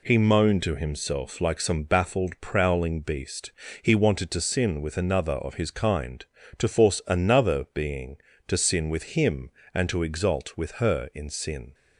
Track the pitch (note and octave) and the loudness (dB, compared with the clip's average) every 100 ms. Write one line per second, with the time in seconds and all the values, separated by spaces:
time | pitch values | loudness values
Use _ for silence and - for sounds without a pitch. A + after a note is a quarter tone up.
0 | - A#2 G#2+ G#2+ G#2+ G2 E2+ C#2 D2+ D2 | 4 4 6 6 6 2 0 -2 -4 -4
1 | - C#2+ C2+ - E2+ D#2+ - E2 D2+ F#2 | -4 -6 -6 -2 -2 -2 -2 -2 2 2
2 | F2 F#2+ F#2 F2+ - G#2 F2+ F2 E2+ D#2+ | 2 -2 -4 -6 -4 2 2 2 0 -4
3 | D2+ D2 C2+ - - _ - - - G#2+ | -4 -6 -8 -14 -16 _ -18 -4 2 4
4 | G#2+ G2 F#2 F2 - - A#2 D2+ D2+ F#2 | 4 2 -4 -4 -2 0 0 -2 -4 -2
5 | F2+ F#2+ D#2+ C2+ C#2 - E2 - A2 F2+ | 0 0 0 -4 -6 -6 -8 -2 0 0
6 | B1 B1 - _ - - A2+ - G#2+ - | -4 -12 -18 _ -20 -4 -2 6 6 6
7 | - F2+ F#2 B2+ A2 C#2+ C2+ - D2+ C#2 | -2 2 4 4 4 -2 -4 -4 -4 -6
8 | B1+ C#2+ _ _ - F2+ - F2 D#2 D#2+ | -10 -16 _ _ -4 -2 0 0 0 -4
9 | - D#3+ C#3 C#2 C2 _ - - F2+ F2+ | -4 0 0 0 -10 _ -8 -4 -2 0
10 | D#2+ D#2 G2 D2 - - D#2+ - A#2 D2 | -2 0 0 -2 -6 -8 -8 -2 0 0
11 | C2 D2+ D2 - - C#2+ A#1+ _ _ | -4 -10 -10 -8 -8 -8 -12 _ _